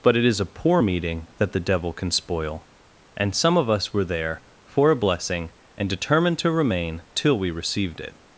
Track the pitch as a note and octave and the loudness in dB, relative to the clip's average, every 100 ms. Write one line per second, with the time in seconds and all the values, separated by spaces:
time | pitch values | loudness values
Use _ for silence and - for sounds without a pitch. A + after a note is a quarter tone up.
0 | B2 A#2 A#2+ G2+ F#2 - D#3+ F3 G#2+ F2+ | 4 4 2 2 -4 0 2 4 2 0
1 | E2+ E2 D#2+ - G2+ F#2+ F2 F#2 E2+ D#2+ | -2 -6 -10 -4 -2 0 0 0 -2 -4
2 | F2+ - - E2+ D#2 D2+ - - - _ | -4 -4 -4 -4 -4 -8 -14 -20 -20 _
3 | - - G2+ F#2 E3 F3 A#2+ G#2 - G#2 | -18 -4 -4 0 2 2 2 -2 0 -2
4 | F2+ E2+ D#2+ D#2+ - - - - D3 C#3 | -2 -2 -4 -6 -14 -20 -4 2 2 4
5 | G#2 F2 - F2 E2 - - - G2+ F#2+ | 2 0 -2 -6 -6 -14 -20 -6 -4 -2
6 | - D#3 F3 E3 E3+ E3 C#3 F2+ E2 E2 | 0 2 2 0 0 2 0 0 -2 -8
7 | - - D3+ A#2 F#2 E2 - G#2 F#2+ D#2+ | -8 -2 0 2 0 -4 -6 -4 -4 -6
8 | - - - | -14 -16 -20